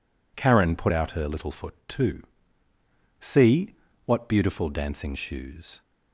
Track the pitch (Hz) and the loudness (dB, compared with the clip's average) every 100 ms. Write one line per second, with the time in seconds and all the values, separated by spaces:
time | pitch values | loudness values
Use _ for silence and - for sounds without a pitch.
0 | _ _ _ - 135 117 87 82 - 82 | _ _ _ -2 4 6 4 2 0 0
1 | 78 85 73 78 76 - 82 _ - - | -2 -4 -4 -6 -8 -10 -14 _ -14 -2
2 | 120 - - _ _ _ _ _ _ _ | -2 -2 -16 _ _ _ _ _ _ _
3 | _ _ - 147 120 151 202 - _ _ | _ _ 0 6 6 4 -2 -12 _ _
4 | - 120 - 107 92 - 82 71 73 71 | -2 -2 2 2 2 -2 -6 -4 -6 -6
5 | 71 69 - 67 67 76 - - _ _ | -8 -8 -8 -10 -12 -16 -18 -20 _ _
6 | _ | _